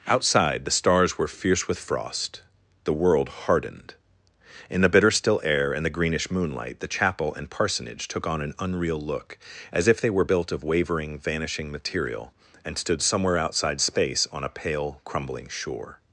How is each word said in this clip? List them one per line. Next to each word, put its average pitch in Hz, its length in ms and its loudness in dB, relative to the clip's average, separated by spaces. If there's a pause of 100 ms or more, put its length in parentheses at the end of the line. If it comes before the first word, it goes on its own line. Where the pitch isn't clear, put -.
Outside, 78 580 2
the - 60 -2
stars 90 480 4
were 78 80 2
fierce - 400 0
with 90 100 -2
frost. - 640 -6 (440)
The 82 80 2
world 78 360 4
hardened. - 640 0 (720)
In 92 140 0
the 92 80 6
bitter 98 220 8
still - 320 2
air 71 300 2
and 76 120 -2
the 78 100 -2
greenish 82 360 0
moonlight 71 480 -4
the - 80 -6
chapel 80 480 0
and 73 160 -8
parsonage - 560 -4
took 87 180 -6
on 80 160 -2
an 73 160 -6
unreal 87 420 -2
look, 73 380 -6 (340)
as 87 160 2
if 113 140 6
they 123 80 2
were 92 160 4
built 87 300 2
of 76 100 -4
wavering, 78 560 0
vanishing 78 520 -4
material, 65 600 -6 (300)
and 78 160 -8
stood 82 240 0
somewhere 92 340 2
outside 80 440 -2
space 69 500 0
on 71 140 -6
a - 100 -8
pale, 73 480 -4
crumbling 65 460 -6
shore. - 500 -8 (140)